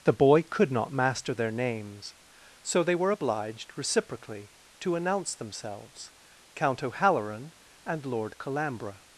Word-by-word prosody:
The - - +6
boy 145 +2 +8
could 195 +2 +2
not 115 -4 -1
master 130 0 +1
their 115 -2 -1
names; 110 -4 -5 0.5
so 180 - +2
they 175 +1 +3
were 185 +3 +2
obliged 110 - -3
reciprocally 105 -2 -2 0.3
to 180 -3 -1
announce 180 +2 -1
themselves 105 -1 -11 0.4
'Count 135 +1 0
O'Halloran 130 - +1 0.3
and 160 -4 -4
Lord 115 -5 -4
Colambre.' 135 -9 -5
130 Hz, 130 wpm, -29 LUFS, 110-165 Hz, 0.5 s, boy